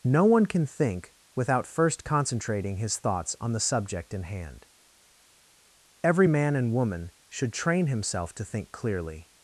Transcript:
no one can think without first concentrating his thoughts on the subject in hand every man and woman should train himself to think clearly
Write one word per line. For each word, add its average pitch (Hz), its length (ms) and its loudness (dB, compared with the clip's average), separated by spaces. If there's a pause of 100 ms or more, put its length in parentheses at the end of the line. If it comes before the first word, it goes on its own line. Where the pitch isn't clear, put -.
no 143 220 6
one 226 220 6
can 165 180 0
think 107 480 -4 (220)
without 127 320 0
first - 360 0
concentrating 110 760 -2
his 107 200 -4
thoughts 92 420 -2
on 117 120 -4
the 113 80 -2
subject 101 560 -4
in 95 80 -6
hand 82 420 -10 (1400)
every 175 220 6
man 147 320 4
and 123 160 2
woman 98 400 -2 (160)
should - 240 -4
train 170 360 0
himself 101 480 -4
to 104 100 -8
think - 260 -8
clearly 82 580 -6 (140)